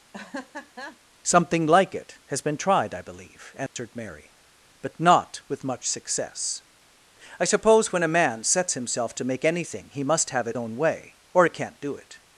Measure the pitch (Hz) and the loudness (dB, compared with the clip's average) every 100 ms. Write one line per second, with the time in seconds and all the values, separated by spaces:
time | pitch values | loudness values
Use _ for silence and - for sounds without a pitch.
0 | _ 202 - 277 254 294 247 - 285 - | _ -18 -12 -12 -12 -18 -16 -16 -16 -16
1 | _ _ - 175 170 170 156 175 190 - | _ _ 2 4 4 0 6 4 4 -4
2 | - - _ 139 151 147 190 185 107 90 | -12 -20 _ -6 -4 -4 0 0 0 -6
3 | 90 90 92 - - - 135 - 117 120 | -12 -16 -18 -20 -20 -12 -10 -10 -12 -12
4 | 107 76 - _ _ _ _ _ - - | -12 -16 -20 _ _ _ _ _ -12 0
5 | 170 156 - - _ 139 135 123 - - | 4 4 2 -16 _ -8 -6 -6 -6 -8
6 | - - 117 - - - _ _ _ _ | -6 -6 -6 -8 -8 -8 _ _ _ _
7 | _ _ - - 180 202 220 220 214 180 | _ _ -20 -4 0 4 6 6 6 0
8 | 165 165 156 113 110 185 180 135 117 127 | 2 4 2 0 0 0 0 -4 -4 -4
9 | 113 - 127 131 156 175 160 104 - 143 | -4 -4 -4 0 0 0 -6 -10 -10 -6
10 | 139 160 - 131 113 123 117 113 156 104 | 0 0 0 -2 -2 -4 -6 0 0 0
11 | - _ _ 180 170 - 113 - 143 107 | -10 _ _ 4 4 2 -10 -8 -10 -10
12 | - - _ | -14 -20 _